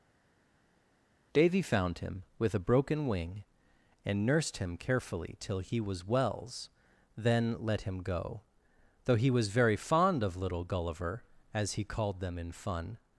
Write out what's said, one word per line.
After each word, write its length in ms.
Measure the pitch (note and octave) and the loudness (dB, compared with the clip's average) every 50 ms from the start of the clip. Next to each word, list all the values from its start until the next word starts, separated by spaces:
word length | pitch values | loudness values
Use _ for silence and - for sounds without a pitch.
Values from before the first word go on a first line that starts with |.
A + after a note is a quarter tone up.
| _ _ _ _ _ _ _ _ _ _ _ _ _ _ _ _ _ _ _ _ _ _ _ _ _ _ _ | _ _ _ _ _ _ _ _ _ _ _ _ _ _ _ _ _ _ _ _ _ _ _ _ _ _ _
Davy 280 | C#3+ D#3+ F3 F3 G3 | 4 4 6 4 2
found 380 | D#3+ - A#2+ G2+ F#2 F2 E2+ - | 0 2 2 2 2 0 -2 -4
him, 240 | - F2+ F#2 F#2+ - _ _ | -6 -8 -8 -10 -12 _ _
with 160 | _ A2+ A2 - | _ -2 0 0
a 60 | G2+ | 0
broken 480 | F2 - A#2+ C3+ C#3 - D#3 D3+ D3+ | 2 4 4 4 4 2 -2 -2 0
wing, 360 | C3 G2+ F2+ E2 E2+ F#2+ G#2 - _ _ _ _ _ _ _ _ _ _ _ _ | -2 -2 -2 -2 -6 -8 -12 -14 _ _ _ _ _ _ _ _ _ _ _ _
and 200 | G2+ G2+ G2+ G#2 | -2 0 2 2
nursed 320 | A#2 D3 E3 D3+ - - | 4 4 2 2 -2 -4
him 200 | - G2 F2 E2+ | -4 -4 -4 -4
carefully 580 | - - - B2+ B2 - - G#2+ F2 D#2+ - - _ | -6 0 0 0 0 0 -2 -6 -6 -6 -8 -10 _
till 200 | - - G2+ F#2+ | -6 -4 -4 -4
he 200 | F#2+ - A#2+ A#2 | -2 -2 -2 -2
was 280 | G#2+ G2 F#2+ F2 F2+ | 0 -2 -4 -6 -2
wells; 640 | G2 A#2 C3 C3 G#2+ - - - B2 - - - - _ _ _ _ _ _ _ _ _ | 0 0 2 2 0 -2 -4 -10 -12 -12 -12 -14 -14 _ _ _ _ _ _ _ _ _
then 400 | - G#2+ A#2 A#2 A#2 A#2 A2+ A#2 | 0 2 4 4 4 2 0 -2
let 240 | - G#2 A2 G#2+ G2 | -2 -2 -2 -2 0
him 200 | - G2+ F#2 F#2 | -2 -6 -6 -4
go, 400 | F2+ - F2+ F2 - - - G#2+ _ _ _ _ _ _ _ _ _ _ _ _ _ | -4 -2 -2 -2 -4 -6 -10 -12 _ _ _ _ _ _ _ _ _ _ _ _ _
though 100 | - B2 | 2 2
he 140 | G#2+ A#2+ C#3 | 4 4 4
was 200 | B2 B2 A2+ G2 | 4 4 2 2
very 260 | G2 B2 A#2+ A2+ G#2 | 4 4 4 4 4
fond 480 | - - - D#3+ D#3+ F3+ G3 F#3 C3+ G#2+ | 2 2 2 4 4 4 4 4 2 0
of 120 | G2 F2 | -2 -2
"Little 280 | F#2 F#2+ F2+ F2 E2+ F2+ | -2 -4 -2 -2 -4 -4
Gulliver," 600 | F2 G2+ F2+ E2+ E2+ E2 - F2+ E2+ G2 A#2 - _ - - _ _ - | -2 -2 -2 -2 -4 -4 -4 -4 -4 -4 -6 -10 _ -20 -20 _ _ -4
as 200 | G#2+ G#2 F#2+ - | -2 -2 -2 -2
he 100 | A2 G2+ | -4 -4
called 360 | - - - G#2+ G2+ F#2+ F#2 | -4 -2 -2 -2 -2 -2 -4
them 180 | F#2+ F2+ F2 | -4 -4 -4
in 140 | F2 E2 E2+ | -6 -6 -8
fun. 460 | E2 - - G#2+ F2+ E2 E2 F#2+ A2 - _ _ _ | -10 -6 -4 -4 -2 -2 -4 -6 -10 -12 _ _ _